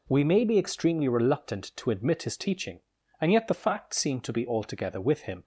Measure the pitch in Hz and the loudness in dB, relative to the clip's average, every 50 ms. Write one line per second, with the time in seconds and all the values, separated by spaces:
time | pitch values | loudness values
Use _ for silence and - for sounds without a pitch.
0 | _ - 135 139 143 151 180 220 247 214 226 196 - - - - - 165 170 160 | _ 2 2 2 4 4 4 4 4 4 2 2 2 0 -6 0 0 2 2 2
1 | 147 131 120 120 117 127 147 - - - 110 98 - - _ - - 127 110 95 | 2 2 2 4 4 4 2 0 -2 -6 -6 -6 -6 -12 _ -4 -2 -2 -2 0
2 | 107 147 165 - - 127 - - - 202 185 - - 98 87 - _ _ _ _ | 0 -2 -2 0 -2 -8 -6 -4 -4 -4 -4 -4 -6 -10 -10 -14 _ _ _ _
3 | _ _ _ _ 156 165 202 226 220 - 185 - - - - - - _ - - | _ _ _ _ 2 4 4 2 2 0 -4 0 0 -2 -2 -2 -6 _ -6 -4
4 | - 151 135 123 - - 113 117 107 117 117 110 104 - - - 104 92 - 95 | -2 -2 -4 -4 -6 -4 -4 -2 -2 0 -2 -4 -2 -4 -6 -6 -6 -6 -6 -2
5 | 95 131 151 - - - 95 90 - | 0 0 0 0 -4 -10 -10 -8 -10